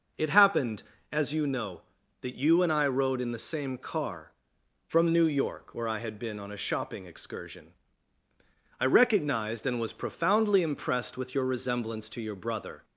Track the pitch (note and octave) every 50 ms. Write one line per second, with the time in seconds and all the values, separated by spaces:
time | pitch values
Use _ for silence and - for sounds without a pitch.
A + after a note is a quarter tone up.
0 | _ _ _ - D#3 D3 C#3+ G#3 G3+ G3 - D#3+ C3 A#2 A2 G2+ - - - _
1 | _ _ - D3+ D3 B2 C#3+ D#3 D3+ C#3+ C3 B2 A2 G2 F2+ D#2+ _ _ _ _
2 | _ _ _ _ - B2+ - A#2+ C3 D#3 E3 F3 F3+ E3 D#3 D3+ D3 C#3 B2+ C3
3 | C3+ C3+ C3 B2 B2 A#2+ A#2+ A2+ - - - D3+ C#3+ C3+ C3 A#2+ - - - D#3+
4 | C#3+ A2 F2+ D#2+ D#2 - _ _ _ _ _ _ _ _ _ _ _ _ - E3
5 | E3+ E3 E3 E3+ E3 D#3+ D3 C#3 B2 G2+ E2 D#2+ - - - A#2 A#2 A2+ A2 G#2
6 | A#2 A2+ A2 G2+ A#2+ A2+ G#2+ G#2 G2+ G2+ G#2 G#2 - - D#3+ C#3 C3 - A#2+ G2+
7 | F#2 F2+ E2 - - - A2+ F#2+ F2 E2+ - F2+ D#2 E2+ F2+ _ _ _ _ _
8 | _ _ _ _ _ _ _ _ _ _ _ _ _ _ _ _ B2+ C3 D3 A3
9 | B3 - A3+ F#3 D3+ D3 B2+ A2+ G#2+ G#2+ A#2 A#2 - C3+ B2 A#2 A2+ G#2+ - -
10 | - A2 - - E3 F3 G3+ A3 A3 G#3 G3+ F#3+ F3 D#3 C#3+ C#3+ - - C3 B2
11 | A#2 - - B2+ B2+ - - C3+ C3 C3 B2+ A#2 - B2+ B2 B2 A2+ A2 A2+ A2
12 | G#2+ - - B2 A2 G#2+ G#2 F#2 G2+ A#2 A2+ G#2 F2+ F2+ D#2 D2 _ _ _